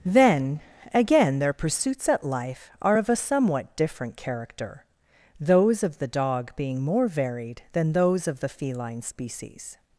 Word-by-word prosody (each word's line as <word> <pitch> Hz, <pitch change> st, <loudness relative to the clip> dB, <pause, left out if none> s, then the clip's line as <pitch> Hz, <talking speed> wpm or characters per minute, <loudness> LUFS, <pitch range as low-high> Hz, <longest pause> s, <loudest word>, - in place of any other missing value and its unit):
Then, 180 Hz, -, +5 dB, 0.3 s
again, 240 Hz, -, +5 dB
their 145 Hz, 0 st, +1 dB
pursuits 260 Hz, -, -1 dB
at 300 Hz, -, +2 dB
life 130 Hz, -2 st, -6 dB
are 205 Hz, +2 st, +4 dB
of 220 Hz, +1 st, +1 dB
a 240 Hz, -, +4 dB
somewhat 265 Hz, -2 st, 0 dB
different 150 Hz, -7 st, -3 dB
character, 120 Hz, -3 st, -9 dB, 0.6 s
those 190 Hz, +7 st, +4 dB
of 160 Hz, -7 st, -3 dB
the 140 Hz, -, -4 dB
dog 130 Hz, -2 st, -2 dB
being 135 Hz, -3 st, -4 dB
more 230 Hz, -, +1 dB
varied 120 Hz, -, -5 dB
than 165 Hz, -2 st, 0 dB
those 180 Hz, 0 st, +2 dB
of 150 Hz, -6 st, -4 dB
the 140 Hz, -, -3 dB
feline 125 Hz, -4 st, -8 dB
species. 120 Hz, -1 st, -10 dB
150 Hz, 150 wpm, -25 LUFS, 130-205 Hz, 0.6 s, Then